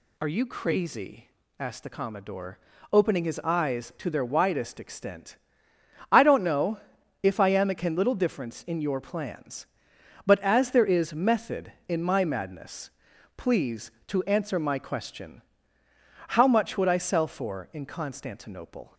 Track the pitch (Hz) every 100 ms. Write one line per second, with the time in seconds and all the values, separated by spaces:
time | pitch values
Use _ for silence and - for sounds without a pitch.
0 | _ _ 151 175 254 - 170 185 170 113
1 | 101 110 _ _ _ _ 131 - - -
2 | 123 104 101 95 90 98 _ - - 208
3 | 208 185 165 147 160 175 151 123 117 -
4 | 180 147 123 147 190 151 117 - - -
5 | 113 85 - - _ _ _ _ _ -
6 | - 226 294 269 180 143 175 220 - _
7 | _ _ 196 190 190 190 196 185 180 160
8 | 214 208 175 - 120 - - 165 147 135
9 | - 170 135 - - - - _ _ _
10 | - - - 202 196 226 262 254 214 180
11 | 160 156 196 233 - 92 95 - - 170
12 | 175 196 175 123 95 90 - - - _
13 | _ _ _ - 254 233 131 110 - _
14 | - 190 190 208 208 180 151 139 - 127
15 | - - 85 67 _ _ _ _ _ _
16 | _ - - - 269 233 180 - 185 180
17 | - 180 156 - 117 98 87 156 135 -
18 | 147 131 127 98 - 92 82 80 57